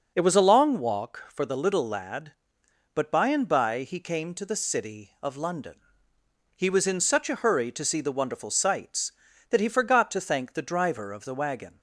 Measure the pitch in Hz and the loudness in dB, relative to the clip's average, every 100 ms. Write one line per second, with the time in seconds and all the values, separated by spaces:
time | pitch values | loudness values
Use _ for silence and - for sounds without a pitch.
0 | _ - 175 185 190 226 302 233 117 101 | _ 2 4 6 8 8 6 2 -2 -2
1 | 113 - - - 139 135 175 196 117 104 | -6 -14 -16 -8 -4 -2 0 0 -2 -4
2 | 92 123 151 _ _ _ _ _ _ - | -6 -10 -12 _ _ _ _ _ _ -4
3 | 151 160 233 294 202 147 113 120 135 180 | 0 2 2 0 2 2 2 -2 -6 -10
4 | - 165 165 175 196 175 - 123 107 107 | -6 -6 -6 -10 -6 -6 -2 -4 -4 -16
5 | 101 _ 143 139 165 170 87 73 _ _ | -18 _ -10 -6 -6 -6 -10 -16 _ _
6 | _ _ _ _ _ _ 185 190 190 185 | _ _ _ _ _ _ 2 2 2 0
7 | - 294 311 262 233 160 120 - 143 160 | 2 2 0 0 2 2 0 -4 -4 -2
8 | 143 131 131 113 107 - 190 165 - - | -2 -2 -2 -4 -4 0 0 -2 -4 -6
9 | - _ _ _ _ 226 226 254 233 254 | -6 _ _ _ _ 0 2 0 4 4
10 | 214 190 - 143 127 - 135 175 180 113 | 4 -4 -2 -4 -2 -8 -4 -2 0 -2
11 | 101 104 135 131 147 127 92 _ | -8 -10 -8 -4 -4 -4 -12 _